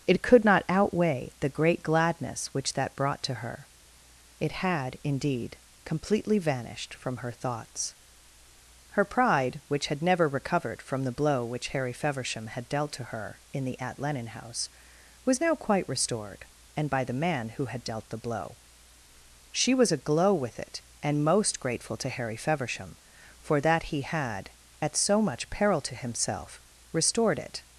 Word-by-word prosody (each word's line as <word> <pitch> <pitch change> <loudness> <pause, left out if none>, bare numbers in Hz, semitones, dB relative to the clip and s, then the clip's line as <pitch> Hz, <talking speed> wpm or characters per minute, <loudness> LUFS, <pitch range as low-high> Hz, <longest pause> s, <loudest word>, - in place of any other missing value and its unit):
It 185 +1 +5
could 245 -2 +9
not 200 -4 +7
outweigh 175 -6 +2
the 145 - +1
great 160 +5 +2
gladness 165 +1 +1
which 135 -1 -1
that 135 -1 -2
brought 140 +1 -1
to 130 - -1
her - - -10 0.7
it 155 -3 -2
had, 165 -9 -1
indeed, 135 -4 -2 0.3
completely 210 +6 +1
vanished 140 - -4
from 130 -1 -6
her 120 +1 -7
thoughts. 120 -2 -5 1.0
Her 200 - +3
pride, 155 - +3
which 145 -1 0
had 150 0 -4
never 180 -1 +5
recovered 150 +5 -2
from 135 -1 -4
the 130 - -1
blow 140 -1 +1
which 120 +1 -5
Harry 130 -3 -3
Feversham 125 -5 -3
had 120 +2 -9
dealt 145 0 -2
to 145 - -7
her 110 -4 -10
in 140 -2 -3
the 125 0 -5
at 125 -1 -7
Lennon 140 -3 -3
House, 115 +1 -5 0.6
was 260 0 +4
now 330 -1 +4
quite 210 - +1
restored, 120 -6 -2 0.3
and 150 - -1
by 135 -1 +1
the 125 - -6
man 135 -4 -1
who 120 +5 -4
had 120 0 -8
dealt 110 -3 -7
the 115 - -8
blow. 115 0 -7 1.0
She 250 - +4
was 240 -7 +6
aglow 160 +6 +4
with 125 - -2
it, - - -9 0.2
and 150 0 +1
most 190 +7 +4
grateful 115 -3 -4
to 135 - -3
Harry 115 -3 -5
Feversham 140 -2 -2 0.5
for 150 - +2
that 160 +2 +3
he 150 - -1
had, 125 - -4 0.3
at - - -2
so 205 +1 +6
much 210 -3 -1
peril 205 -7 +2
to 125 - -5
himself, 120 - -3 0.3
restored 195 +3 +4
it. - - -8
145 Hz, 165 wpm, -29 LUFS, 125-170 Hz, 1.0 s, could